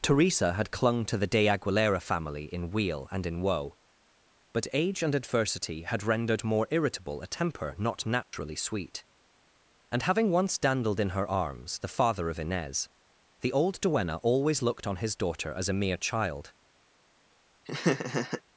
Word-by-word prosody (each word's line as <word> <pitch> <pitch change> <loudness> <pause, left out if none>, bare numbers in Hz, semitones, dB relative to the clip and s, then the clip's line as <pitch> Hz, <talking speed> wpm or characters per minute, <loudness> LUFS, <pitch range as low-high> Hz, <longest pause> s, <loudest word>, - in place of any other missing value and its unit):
Teresa 145 - +5
had 110 +3 -2
clung 120 -2 +2
to 115 - -1
the 105 0 +1
De 105 +2 +5
Aguilera 100 -1 +3
family 75 -3 -3
in 85 +1 -7
weal 90 -10 -1
and 95 -2 -3
in 85 0 -4
woe; 90 -7 -1 0.7
but - - 0
age 170 +6 +1
and 155 -3 +1
adversity 105 - 0
had 115 +5 -2
rendered 110 0 +1
more 110 0 +2
irritable 120 - -1
a 90 - -10
temper 170 - -3
not 115 +3 -2
naturally 80 -10 -3
sweet; 95 +1 -4 0.9
and 120 +1 +1
having 200 - +3
once 185 +2 +3
dandled 125 -7 +1
in 100 -2 +2
her 95 +2 -1
arms 80 -11 -2
the - - -8
father 95 -8 +2
of 80 - -8
Inez, 80 -4 -2 0.5
the 125 +1 0
old 170 +7 +2
duenna 100 - +1
always 135 +4 +3
looked 120 -2 -1
on 100 - -1
his 110 +3 -2
daughter - - -3
as - - -2
a 100 0 0
mere 95 -3 +1
child. 95 - -2
105 Hz, 160 wpm, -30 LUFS, 90-125 Hz, 0.9 s, Teresa